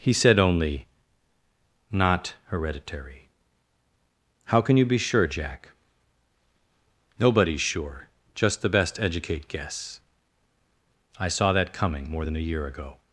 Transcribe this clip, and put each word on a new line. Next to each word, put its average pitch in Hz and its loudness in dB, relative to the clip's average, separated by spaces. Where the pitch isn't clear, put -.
He 127 2
said 113 6
only: 82 2
"Not 92 0
hereditary 73 -10
how 117 4
can 123 2
you 131 6
be 123 0
sure, 110 0
Jack?" 73 -10
"Nobody's 107 4
sure 71 -8
just - 0
the 110 0
best 92 2
educate 85 -4
guess. - -12
I 92 -4
saw 95 2
that 92 0
coming 76 -4
more 80 -6
than 78 -4
a - -4
year 80 -4
ago. 69 -14